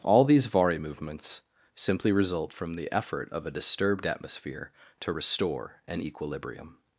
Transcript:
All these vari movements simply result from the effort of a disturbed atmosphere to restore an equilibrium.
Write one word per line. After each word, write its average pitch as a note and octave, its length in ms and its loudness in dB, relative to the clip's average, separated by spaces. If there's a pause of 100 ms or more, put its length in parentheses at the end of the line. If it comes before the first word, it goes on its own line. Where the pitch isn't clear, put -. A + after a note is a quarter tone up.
All A#2+ 220 8
these C#3 220 6
vari F2+ 320 4
movements D2+ 640 -6 (340)
simply G2+ 360 2
result F2+ 420 0
from E2+ 200 -8
the E2 180 -8
effort - 400 -4
of D#2 140 -6
a D#2 60 -6
disturbed G2 540 0
atmosphere - 680 -6 (280)
to F2 120 -4
restore D#2 760 -2
an F2 140 -4
equilibrium. - 800 -8 (220)